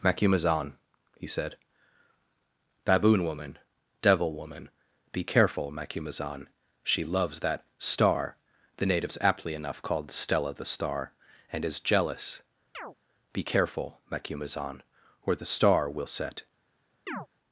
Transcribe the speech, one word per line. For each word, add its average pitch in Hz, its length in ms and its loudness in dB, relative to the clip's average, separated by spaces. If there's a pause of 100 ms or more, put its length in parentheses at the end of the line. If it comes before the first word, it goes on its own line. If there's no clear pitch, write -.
"Macumazahn," 85 680 2 (420)
he - 120 -12
said. - 280 -4 (1300)
"Baboon 95 380 6
woman, 73 360 -6 (420)
devil 87 320 6
woman. 76 360 -12 (420)
Be 92 120 -4
careful, 80 480 2
Macumazahn. 76 760 -8 (360)
She - 200 -2
loves 87 360 0
that 80 260 -2 (140)
Star - 580 2 (380)
(the 98 100 -2
natives 85 360 0
aptly 90 340 0
enough 73 260 -8
called 76 300 -4
Stella 76 420 0
the - 120 -10
Star), 71 460 -4 (400)
and 80 140 -4
is 80 140 -4
jealous. - 640 -2 (880)
Be 95 120 -4
careful, 80 580 0 (100)
Macumazahn, 71 680 -6 (440)
or 90 100 2
the - 100 -12
Star 85 440 4
will 73 180 -6
set!" - 360 -4 (1080)